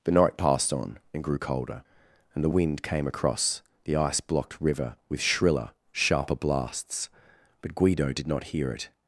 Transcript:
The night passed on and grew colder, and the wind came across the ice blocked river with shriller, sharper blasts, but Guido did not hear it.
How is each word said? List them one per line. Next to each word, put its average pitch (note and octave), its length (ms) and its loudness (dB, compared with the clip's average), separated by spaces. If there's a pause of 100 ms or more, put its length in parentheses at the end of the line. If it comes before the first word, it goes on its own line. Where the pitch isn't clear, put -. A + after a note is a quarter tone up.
The - 80 2
night F2 260 6
passed C#2+ 360 2
on A1 260 -6 (140)
and D2+ 100 -6
grew D2 140 -2
colder, - 460 -6 (500)
and D2 100 -2
the D#2+ 60 2
wind D#2+ 360 2
came D2 240 -2
across - 540 -2 (240)
the D2+ 100 0
ice D2+ 260 0
blocked - 400 -4
river C#2+ 340 0 (140)
with C#2+ 120 -4
shriller, D2 500 2 (200)
sharper C#2+ 440 0
blasts, - 760 -4 (520)
but D#2+ 140 -8
Guido D2 380 2
did C2+ 140 -4
not D2 180 -2
hear C#2 260 -2
it. - 180 -10 (180)